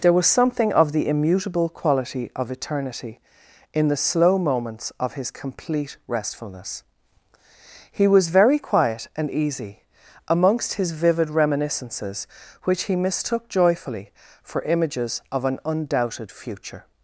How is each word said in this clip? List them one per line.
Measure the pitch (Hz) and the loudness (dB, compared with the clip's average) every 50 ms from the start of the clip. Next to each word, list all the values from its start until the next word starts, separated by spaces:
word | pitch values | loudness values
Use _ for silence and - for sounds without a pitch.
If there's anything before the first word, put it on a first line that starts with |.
There | - 175 170 | 4 4 4
was | 180 170 | 4 2
something | - - 254 247 254 247 - 220 214 - | 4 4 4 2 2 2 0 0 2 4
of | - 160 151 143 | 4 2 4 2
the | 156 - | -2 0
immutable | 123 151 147 147 160 180 196 - 196 175 175 170 165 | 2 0 2 2 2 2 0 -2 -2 -2 0 -2 -2
quality | _ - - 160 143 135 123 - - 131 120 - _ | _ -2 0 2 2 2 0 -2 -6 -6 -6 -6 _
of | - 123 113 | -6 -4 -4
eternity | 127 - - - 151 143 139 131 117 - - 113 113 _ _ _ _ _ _ _ - _ _ _ | -6 -10 -6 -6 -4 -4 -4 -6 -8 -8 -12 -12 -14 _ _ _ _ _ _ _ -20 _ _ _
in | _ 156 151 | _ 2 2
the | 147 147 143 - | 2 2 0 -2
slow | - - 165 165 180 190 190 | 0 2 4 4 4 4 2
moments | 180 156 131 123 120 117 113 - - - - _ | 0 0 0 -2 -4 -6 -10 -10 -12 -12 -6 _
of | 127 123 - | -6 -4 -4
his | 143 127 - | -6 -8 -8
complete | - - - 135 127 - - - 156 151 147 139 - _ _ | -10 -8 -8 -8 -8 -8 -6 -4 -4 -4 -4 -6 -10 _ _
restfulness. | - 120 110 104 - - - 117 101 92 92 95 - - - _ _ _ _ _ _ _ _ _ _ _ _ _ _ _ _ - - - - - _ | -4 -4 -4 -4 -6 -10 -10 -12 -12 -12 -12 -12 -12 -12 -12 _ _ _ _ _ _ _ _ _ _ _ _ _ _ _ _ -20 -20 -20 -20 -20 _
He | _ - 202 202 | _ 2 4 6
was | 196 196 180 165 | 6 6 4 6
very | 160 190 202 247 294 294 | 4 6 6 6 4 2
quiet | - - - 180 143 117 113 113 - - _ | 0 0 2 2 4 2 0 -4 -10 -10 _
and | - 156 147 | -4 -4 -2
easy | 104 151 151 147 135 - 120 101 101 _ _ _ _ _ _ - - - _ | -2 -2 -2 -2 -4 -6 -10 -10 -12 _ _ _ _ _ _ -20 -20 -20 _
amongst | - 165 175 180 190 226 233 - - - | -2 2 4 4 4 4 2 -4 -6 -4
his | - 185 170 | -4 -4 -4
vivid | 165 151 165 170 165 165 160 151 | -2 2 2 2 4 2 0 0
reminiscences | 151 156 151 151 147 143 147 147 - - 127 117 - - 107 98 98 - - _ - - - - - _ - | 2 2 2 2 2 0 -2 -2 -4 -6 -8 -10 -8 -8 -8 -8 -8 -8 -12 _ -16 -20 -20 -20 -20 _ -2
which | - 185 - - | -2 -2 -2 0
he | - 190 | -2 -2
mistook | 180 180 190 185 - - - 240 226 - _ | 0 0 -2 -2 -4 -4 -4 -4 -4 -4 _
joyfully | - 190 180 175 170 170 - - 117 98 101 - _ _ - - - _ | 2 4 4 4 2 0 -4 -8 -8 -8 -8 -12 _ _ -20 -20 -20 _
for | _ - - 151 | _ -6 -6 -6
images | - 151 170 170 170 151 - 127 120 117 - - _ _ | -2 0 0 0 0 -2 -2 -4 -4 -4 -4 -10 _ _
of | 139 135 123 | -6 -2 -2
an | 135 131 - _ | -2 -4 -2 _
undoubted | 156 156 160 156 143 147 127 120 117 - - 113 98 | -4 -4 -4 -2 -2 0 0 0 -2 -4 -10 -12 -12
future. | - - - 123 104 - - - - 95 - _ _ _ | -14 -12 -10 -10 -10 -10 -12 -16 -16 -16 -18 _ _ _